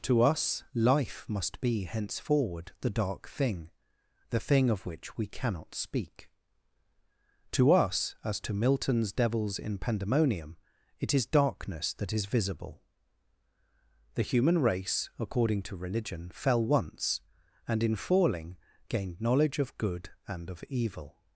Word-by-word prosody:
To 120 -3 +4
us 145 +6 +3
life 125 +2 +2
must 100 -6 -2
be 115 -5 +1
henceforward 105 - -1
the 125 - +1
dark 100 -3 -3
thing 100 - -2 0.6
the 115 - +2
thing 135 -1 +4
of 105 -4 -1
which 85 -3 -9
we 110 -3 -2
cannot 100 -6 -5
speak. - - -5 1.2
To - - +7
us, - - +3
as 105 -3 -2
to 105 - -4
Milton's 115 -1 +2
devils 110 -4 0
in 105 -2 -4
Pandemonium, 105 - 0 0.4
it - - 0
is 135 -4 +4
darkness 135 - +1
that 100 -2 -5
is 105 -2 0
visible. 100 - -2 1.3
The - - 0
human 150 +8 +3
race, 95 - +1
according 110 -5 0
to 95 - -8
religion, 90 -1 -5
fell 120 +5 +1
once, 110 - +1 0.5
and 115 -1 0
in 110 -1 +2
falling 95 - +2 0.3
gained 90 -3 -4
knowledge 135 +6 +3
of 140 - -2
good 90 -4 -3 0.2
and 85 -4 -7
of 90 -2 -10
evil. 105 - -4
110 Hz, 135 wpm, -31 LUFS, 95-125 Hz, 1.3 s, To